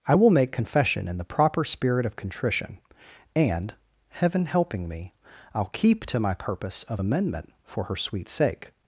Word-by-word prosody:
I - - +7
will 225 +5 +8
make 130 -7 +5
confession 120 -4 +1
in 90 +1 -6
the 85 - -6
proper 155 - +2
spirit 125 -3 0
of 110 - -4
contrition, 95 -1 -3 0.6
and 90 +6 +1 0.4
Heaven 175 +1 +1
helping 155 - -1
me, 85 +2 -11 0.4
I'll 105 -3 -2
keep 225 0 +3
to 125 - -1
my 100 -3 0
purpose 95 0 -4
of 110 -4 -6
amendment 165 - -2
for - - -6
her - - -6
sweet - - -3
sake." - - +1
115 Hz, 170 wpm, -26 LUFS, -, 0.6 s, will